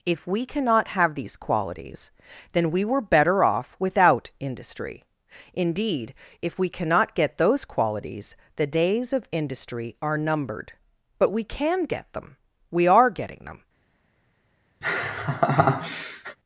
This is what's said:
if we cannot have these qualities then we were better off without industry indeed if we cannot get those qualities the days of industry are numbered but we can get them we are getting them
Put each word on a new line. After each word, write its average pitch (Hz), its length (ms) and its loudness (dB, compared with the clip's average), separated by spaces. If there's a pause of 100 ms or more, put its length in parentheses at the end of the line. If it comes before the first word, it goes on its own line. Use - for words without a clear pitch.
if 170 200 -2
we 214 200 -2
cannot 240 460 0
have 170 260 0
these 120 200 -6
qualities 90 760 -4 (420)
then 170 180 2
we 185 140 0
were 254 160 0
better 180 420 4
off 113 360 0
without 185 600 4
industry 117 640 -8 (500)
indeed 170 600 -2 (280)
if 170 160 -6
we 185 120 0
cannot 175 460 0
get 151 220 0
those 220 280 2
qualities 107 720 -4 (200)
the 151 120 0
days 185 440 0
of 262 200 -2
industry 127 720 -4
are 151 160 -2
numbered 151 560 -4 (440)
but - 140 4
we 220 120 -2
can 330 420 -2
get - 280 -8
them - 240 -12 (320)
we 175 180 2
are 226 220 6
getting - 360 -10
them - 180 -18 (2750)